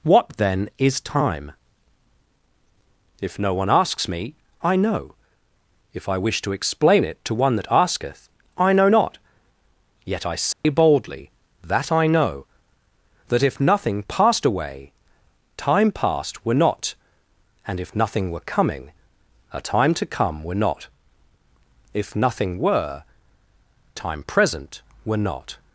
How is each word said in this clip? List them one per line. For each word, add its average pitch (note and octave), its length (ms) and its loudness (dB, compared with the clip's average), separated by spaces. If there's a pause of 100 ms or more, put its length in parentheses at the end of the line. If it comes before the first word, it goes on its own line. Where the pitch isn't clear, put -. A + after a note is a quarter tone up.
What G3+ 340 4
then G2 320 2 (100)
is C3+ 200 2
time? D#2+ 520 -2 (1700)
If F#2+ 160 -8
no G2 160 0
one F#2+ 160 -2
asks E3 380 0
me, F#2+ 280 -6 (280)
I F#3 120 0
know: F#3 380 -2 (800)
if - 160 -8
I F#2+ 80 0
wish G2+ 240 -2
to G2 120 -4
explain D#3+ 500 2
it D#2 220 -6
to A2+ 100 -4
one C3 220 2
that - 120 -4
asketh, B2 600 0 (280)
I F#3+ 160 4
know G3 160 6
not: G#3 320 2 (840)
yet F#2 200 -6
I E2+ 120 -2
say - 320 -4
boldly, C#3+ 640 2 (320)
that G2 260 -2
I D#3+ 160 2
know, B2+ 400 0 (800)
that A#2+ 160 0
if C3+ 160 0
nothing C#3 460 0
passed - 420 2
away, C#2+ 460 -4 (640)
time G3+ 340 2
past - 560 -4
were A#2 80 2
not; C#3+ 400 0 (720)
and F#2 140 -4
if - 160 -8
nothing G#2 340 0
were E2 100 -6
coming, D2+ 520 -2 (600)
a D2+ 80 -6
time B2+ 360 2
to F3+ 120 -2
come D#2+ 380 -4
were F2+ 120 -6
not; G2+ 320 -2 (1040)
if G#2 220 -4
nothing G#2 440 -2
were, F2 440 -2 (880)
time D#2 300 -6
present - 580 -2 (240)
were G#2+ 120 -2
not. F#2 400 -6 (180)